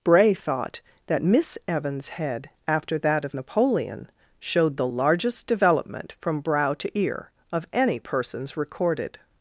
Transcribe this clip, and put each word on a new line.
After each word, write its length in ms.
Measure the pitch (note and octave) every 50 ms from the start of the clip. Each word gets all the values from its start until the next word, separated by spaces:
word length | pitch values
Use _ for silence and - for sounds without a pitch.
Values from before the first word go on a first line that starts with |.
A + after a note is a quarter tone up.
| _
Bray 300 | E3+ E3+ F3 G#3+ A3 F#3+
thought 480 | - - - C3+ C3 - - - - _ _ _ _ _
that 160 | - E3 C#3 -
Miss 340 | F3 G#3 D4 E4 - - - _
Evans' 420 | - E3+ D3+ D3 C#3+ C#3 C3+ - -
head, 400 | - - D#3+ C#3+ B2 A#2 C#3 - _ _ _
after 300 | - D#3 D#3 - - D#3+ D3+
that 240 | - D#3 D3+ D3+ C#3+
of 120 | C#3 -
Napoleon, 760 | C3+ C3 - - G#3+ B3 C#4 A#3+ D#3+ A2+ G2 G#2 - - - _ _ _ _ _ _
showed 380 | - - - E3+ E3 D#3+ C#3
the 100 | C#3 B2+
largest 600 | B2+ B2 A#2+ C3 D3 E3+ E3+ A#3 A#3+ A#3 - -
development 680 | - A#3 G3 G#3 F3+ E3 C#3 - - G#2 - - - - _
from 200 | - E3+ D#3 D3
brow 320 | D3 E3 D3+ D3 D3 C#3 C#3+
to 240 | _ - - _ G#3
ear 320 | G3 - - - - _ _ _ _ _
of 160 | - E3 E3 _ -
any 260 | B3 C4 A#3+ C#3+ A#2
person's 580 | _ - - C3 A#2+ - - A2+ C3 C#3 -
recorded. 600 | D#3 C#3+ _ - - F3+ F3 D#3+ C3+ A2+ - - - _ _ _ _